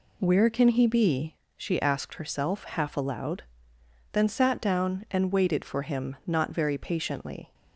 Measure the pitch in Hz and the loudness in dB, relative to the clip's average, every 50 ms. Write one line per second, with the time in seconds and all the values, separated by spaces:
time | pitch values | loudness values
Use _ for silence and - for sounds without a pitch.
0 | _ _ _ _ 202 175 180 190 220 233 226 - 247 240 226 233 240 226 226 233 | _ _ _ _ 2 4 4 4 4 2 4 6 4 6 6 6 4 4 4 4
1 | 226 185 135 127 151 160 _ _ _ _ _ _ - - 190 - - 143 139 135 | 4 4 4 2 -2 -6 _ _ _ _ _ _ -4 -2 0 0 2 0 0 -2
2 | - - - - 151 - - - 143 156 196 - - - - - 151 147 - 151 | -4 -12 -10 -12 -10 -8 -4 -2 -2 -2 -2 -4 -6 -6 -4 -4 -4 -2 -2 -4
3 | 135 139 123 - 131 139 175 - - - - - - _ _ _ _ _ _ _ | -4 -4 -4 -4 -6 -6 -6 -8 -12 -20 -20 -20 -20 _ _ _ _ _ _ _
4 | _ _ - 208 214 208 - - 262 262 254 - - 208 185 180 185 185 185 190 | _ _ 0 0 0 0 2 2 0 0 0 -2 -2 0 0 0 0 -2 -4 -6
5 | 208 _ - 185 190 185 190 190 190 175 160 139 - - - 139 139 135 147 135 | -6 _ -2 0 0 2 2 2 2 2 0 -2 -4 -4 -6 -4 -4 -2 -4 -4
6 | 131 135 135 - _ - 165 160 156 - 160 170 151 151 143 139 - - 170 165 | -4 -6 -10 -10 _ -2 0 0 0 -2 -2 -2 -2 -2 -2 -4 -4 -4 -4 -4
7 | - - 143 - - 143 135 - - _ _ _ _ _ _ | -4 -6 -6 -8 -8 -10 -12 -12 -14 _ _ _ _ _ _